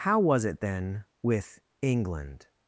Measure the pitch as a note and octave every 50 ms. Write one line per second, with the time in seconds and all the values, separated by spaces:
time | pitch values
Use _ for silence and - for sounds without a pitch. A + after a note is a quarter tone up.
0 | - F#3 G#3+ A3 G3+ D#3+ C#3 B2 A2 G#2+ D#2 - - G2+ F#2+ F#2 F#2 F#2+ G2 G#2+
1 | G#2 _ _ _ - A#2+ A#2 G#2 - - - - _ _ _ _ - C3+ B2+ A#2+
2 | G#2+ F2+ E2+ D#2 C#2+ C#2 C#2 C2 - _ _ _ _